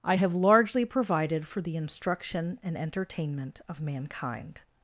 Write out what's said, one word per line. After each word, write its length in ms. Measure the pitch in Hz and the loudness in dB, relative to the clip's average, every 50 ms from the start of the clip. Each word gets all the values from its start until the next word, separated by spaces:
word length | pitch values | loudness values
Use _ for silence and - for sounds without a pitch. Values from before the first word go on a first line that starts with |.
| - | 2
I 120 | 175 185 | 2 4
have 200 | 185 196 185 175 | 4 4 2 2
largely 520 | 180 185 196 214 226 233 208 - 254 240 | 4 8 8 8 8 8 4 0 0 0
provided 600 | 233 - 262 233 185 175 156 156 151 165 156 156 | 0 0 -2 2 2 2 2 2 0 -2 -4 -4
for 140 | - - 202 | -6 -8 -6
the 160 | 165 175 160 | -6 -4 -4
instruction 840 | 165 156 147 - - - 185 175 - - - - 170 165 170 185 - - | -4 -4 -6 -6 -4 -2 -2 -2 -2 -4 -6 -4 -2 -4 -4 -6 -6 -6
and 140 | 180 165 | -6 -4
entertainment 840 | 113 160 156 - 190 190 - - - 160 147 143 139 135 131 - - - | -4 -6 -4 -4 -4 -6 -4 -4 -4 -4 -4 -4 -4 -6 -8 -10 -14 -12
of 140 | - 165 139 | -12 -8 -6
mankind. 800 | 156 151 143 131 135 147 - - 151 123 117 113 107 - - - - _ _ _ | -6 -6 -4 -6 -8 -8 -8 -8 -6 -6 -6 -8 -10 -14 -16 -20 -20 _ _ _